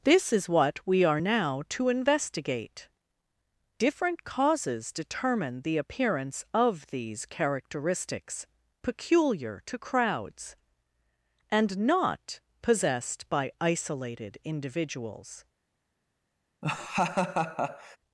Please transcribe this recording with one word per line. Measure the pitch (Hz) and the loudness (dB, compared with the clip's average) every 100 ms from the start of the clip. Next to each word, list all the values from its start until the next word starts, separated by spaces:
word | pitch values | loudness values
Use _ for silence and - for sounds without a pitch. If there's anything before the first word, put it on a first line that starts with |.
This | - 359 - | 6 4 6
is | 214 170 | -2 4
what | 170 139 - | 4 4 2
we | - 185 | 0 4
are | 175 151 | 6 4
now | 175 233 156 135 147 | 2 2 0 -2 -6
to | - 254 | -2 0
investigate. | 247 262 294 - - 143 123 107 - - _ _ _ _ _ _ _ _ _ | 2 2 2 0 -6 -4 -4 -6 -16 -20 _ _ _ _ _ _ _ _ _
Different | 247 - 359 339 | 0 2 -4 -4
causes | - - 277 320 - 113 113 | -6 2 2 2 0 -4 -6
determine | - 160 - 254 240 139 127 | -8 -8 -2 0 0 -2 -4
the | 160 160 | -2 -2
appearance | - - 247 151 135 - - | -2 -2 0 0 -4 -8 -2
of | 214 240 170 - | 2 2 2 -8
these | 135 113 107 | -6 -6 -8
characteristics | - - 147 139 _ 151 151 180 - 123 - - - _ _ _ | -12 -2 0 0 _ -4 -2 -2 -4 -10 -8 -14 -14 _ _ _
peculiar | - - - 339 302 190 113 98 | -8 -6 2 4 4 0 -4 -10
to | - 247 | -10 -10
crowds, | - 254 226 143 95 - - - _ _ _ _ _ _ _ _ _ | -2 0 2 0 -6 -12 -18 -20 _ _ _ _ _ _ _ _ _
and | 214 220 190 | 2 2 2
not | 226 359 311 78 - - _ _ | 2 2 2 -4 -12 -18 _ _
possessed | - 214 170 123 - - - | 0 2 2 0 -4 -12 -2
by | 151 135 _ | -2 -2 _
isolated | 170 170 - 143 123 117 104 - | 0 0 -4 -6 -6 -8 -12 -10
individuals. | - 156 139 165 156 135 113 104 120 - _ _ _ _ _ _ _ _ _ _ _ _ 156 - - - 170 - 180 - 165 - 123 - - - _ | -6 -6 -4 -4 -4 -6 -8 -10 -16 -20 _ _ _ _ _ _ _ _ _ _ _ _ -6 -6 -6 -2 0 0 0 -2 -2 -4 -6 -6 -20 -20 _